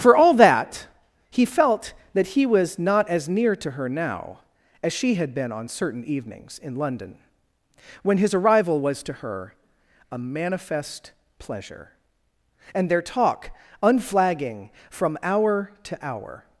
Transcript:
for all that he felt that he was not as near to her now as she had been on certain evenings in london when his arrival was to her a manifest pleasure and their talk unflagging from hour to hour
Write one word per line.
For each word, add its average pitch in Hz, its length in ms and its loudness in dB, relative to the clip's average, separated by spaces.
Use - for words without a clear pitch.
for 240 140 8
all 330 180 8
that 170 540 4
he 247 160 2
felt 254 480 0
that 190 140 0
he 277 140 0
was 202 360 2
not 202 280 2
as 165 220 -4
near 214 280 0
to 151 140 -8
her 131 160 -6
now 110 520 -8
as 165 120 -4
she 247 200 0
had 156 220 -4
been 127 160 -4
on 110 160 -8
certain 123 360 -6
evenings 117 560 -8
in 131 160 -10
london 123 420 -8
when 196 160 2
his 202 160 2
arrival 190 460 4
was 139 240 -2
to - 100 -10
her 95 400 -10
a 127 60 -12
manifest 156 920 -8
pleasure - 540 -14
and 185 160 0
their 175 140 2
talk - 480 -2
unflagging 180 880 0
from 156 320 -4
hour 202 500 -2
to - 200 -12
hour 117 420 -12